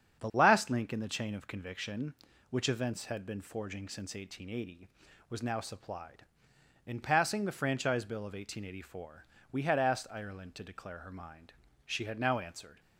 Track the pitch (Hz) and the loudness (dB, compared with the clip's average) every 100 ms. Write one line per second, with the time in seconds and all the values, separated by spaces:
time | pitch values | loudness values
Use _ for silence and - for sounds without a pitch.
0 | _ _ 113 117 175 214 - 120 110 113 | _ _ 0 8 10 8 4 0 0 -2
1 | 110 - 110 101 - 101 90 92 - 104 | -2 -2 -2 -4 -6 -8 -6 -6 -6 -4
2 | 147 - - - _ 127 127 117 123 107 | -6 -8 -20 -20 _ 0 2 2 0 -2
3 | - 110 95 101 - 113 104 98 95 - | -4 -6 -4 -6 -4 -6 -4 -6 -8 -8
4 | 95 101 98 - 95 120 98 85 92 _ | -8 -8 -10 -12 -6 -6 -6 -10 -20 _
5 | - - _ 113 120 113 - 104 - 90 | -20 -20 _ -4 -2 -2 -4 -12 -8 -10
6 | 82 - - _ _ _ _ _ - 120 | -10 -18 -20 _ _ _ _ _ -8 -8
7 | - 156 170 214 196 - 135 131 135 123 | 4 4 4 0 -2 0 0 2 2 2
8 | 104 110 101 98 101 113 98 95 - 92 | 0 -6 -6 -8 -8 -8 -8 -10 -10 -12
9 | 80 78 - - - 131 147 147 131 127 | -12 -16 -20 -20 -6 -2 2 6 6 4
10 | - 110 104 95 92 - 95 - 101 87 | -2 -8 -8 -8 -10 -10 -12 -10 -10 -10
11 | 92 92 85 80 85 - - _ - - | -10 -10 -12 -14 -20 -20 -20 _ -8 2
12 | 110 110 127 123 85 - 78 73 _ | 4 6 6 4 2 -10 -16 -20 _